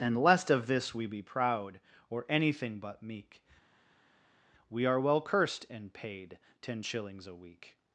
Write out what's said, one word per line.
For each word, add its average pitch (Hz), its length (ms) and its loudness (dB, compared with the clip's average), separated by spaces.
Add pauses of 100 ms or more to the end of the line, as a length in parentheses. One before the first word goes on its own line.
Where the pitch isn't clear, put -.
"And 120 180 2
lest 175 300 6
of 127 160 6
this 127 300 0
we 113 100 -4
be 104 160 -8
proud 107 580 -2 (300)
Or 117 180 -6
anything 143 520 0
but 101 240 -10
meek, 110 400 -14 (1300)
We 120 160 0
are 127 120 4
well 143 220 4
cursed 170 480 0
and 107 240 -12
paid, 95 460 -12 (240)
Ten 113 200 -6
shillings 98 440 -8
a 92 80 -14
week!" 87 420 -20 (180)